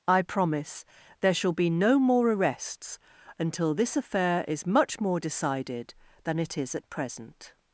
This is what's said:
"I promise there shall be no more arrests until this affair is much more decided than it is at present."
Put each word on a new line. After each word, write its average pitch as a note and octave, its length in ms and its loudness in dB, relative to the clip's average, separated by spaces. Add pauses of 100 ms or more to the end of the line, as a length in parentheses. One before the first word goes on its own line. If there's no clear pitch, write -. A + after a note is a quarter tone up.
"I F#3 140 4
promise E3 600 -2 (380)
there F#3+ 120 4
shall F3 200 0
be E3+ 160 2
no G3+ 300 4
more B3 320 4
arrests - 680 -4 (400)
until E3 340 0
this G#3+ 220 -2
affair F3+ 520 0
is - 180 -4
much A3 340 2
more F#3 200 0
decided C3+ 720 -4 (300)
than D#3+ 160 -2
it - 180 -2
is C3+ 180 -4
at - 140 -8
present." - 640 -10 (200)